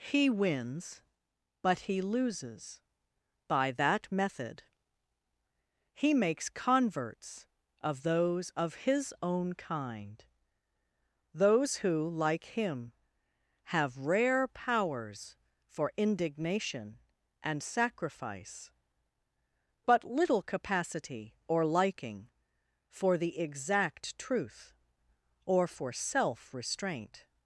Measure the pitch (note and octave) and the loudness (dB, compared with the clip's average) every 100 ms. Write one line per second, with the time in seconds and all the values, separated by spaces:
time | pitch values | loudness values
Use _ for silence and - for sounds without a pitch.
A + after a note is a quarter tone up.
0 | - C#4+ C#4 G#3 G3 C3+ A#2+ D3 - - | 2 4 4 4 2 2 -2 -8 -10 -18
1 | _ _ _ _ _ _ F#3 F3+ - F#3+ | _ _ _ _ _ _ 0 0 0 -2
2 | F#3+ A#3 B3+ F#3 B2 A2 - - _ _ | 0 0 -2 -4 -10 -12 -16 -20 _ _
3 | _ _ _ _ _ C#3+ C3+ B2+ C#3+ G3+ | _ _ _ _ _ 2 2 2 2 2
4 | - F#3+ G3 - A2+ - _ _ _ _ | 0 -2 0 -2 -10 -12 _ _ _ _
5 | _ _ _ _ _ _ _ _ _ - | _ _ _ _ _ _ _ _ _ 0
6 | D4 C#4+ F3+ D#3+ - - - C4 A#3+ D3+ | 4 4 4 0 -6 -4 4 4 4 0
7 | A#2 - - - - _ _ _ D3+ C3+ | -8 -10 -16 -18 -20 _ _ _ -4 -2
8 | D#3+ E3 F3 F3 F3 - E3 - - C#4+ | 2 2 2 0 -4 -4 -4 -2 0 0
9 | C4+ - F3 F3+ F3+ F3 - D#3+ B2+ A2 | -2 -4 -2 0 -2 -6 -6 -4 -4 -8
10 | G2+ G#2+ - _ _ _ _ _ _ _ | -12 -16 -20 _ _ _ _ _ _ _
11 | _ _ _ D#3 G3+ A3+ C#4 - F#3+ D#3+ | _ _ _ 4 6 6 4 0 0 2
12 | D#3+ E3 D#3 E3 - - G#3 C3 A#2 _ | 0 0 0 0 -4 -4 -2 -4 -10 _
13 | _ _ _ _ _ _ - E3+ C#3+ B2+ | _ _ _ _ _ _ -2 0 0 -2
14 | C#3 G3 B3 C4 C4 - - A#3 F#3 C3 | 0 2 4 2 0 -4 -2 0 0 -4
15 | A2 G2+ - - _ _ _ - D3+ - | -8 -12 -16 -20 _ _ _ -2 -2 2
16 | G#3 F#3+ E3+ C#3+ E3 G#3 - C3 G#2 A2+ | 0 2 -2 -2 -2 -2 -4 -8 -10 -16
17 | _ _ _ _ D3+ D3+ - - A#3+ - | _ _ _ _ -4 -4 -2 0 0 -2
18 | D#3 - A#2+ G2 - - - _ _ _ | -8 -6 -10 -10 -14 -18 -20 _ _ _
19 | _ _ _ _ _ _ _ _ - A#3+ | _ _ _ _ _ _ _ _ 4 4
20 | - B3+ F4 A3+ - F#3+ - F#3+ E3+ E3 | 4 0 4 2 2 -6 -2 -2 -2 -8
21 | - A#2+ G#2+ _ - E3 D#3+ E3+ G3 - | -8 -12 -12 _ 0 2 4 4 2 0
22 | A#2+ G#2 A2 _ _ _ _ _ _ - | -12 -12 -14 _ _ _ _ _ _ 0
23 | F#3+ F3 E3+ - D#3+ C#3 C#3 G3+ F3 - | 2 2 0 -2 -6 -6 0 0 0 -4
24 | - - - B3 A#2+ - - _ _ _ | -12 -12 -4 -2 -2 -12 -20 _ _ _
25 | _ _ _ _ - F#3 F3 - C3+ - | _ _ _ _ 0 2 2 -2 -8 -6
26 | - C#4 F#3+ A#2 - B2+ - - G3 C#3+ | -2 0 0 -2 -10 -10 -6 -6 -4 -6
27 | G2+ - _ _ | -10 -16 _ _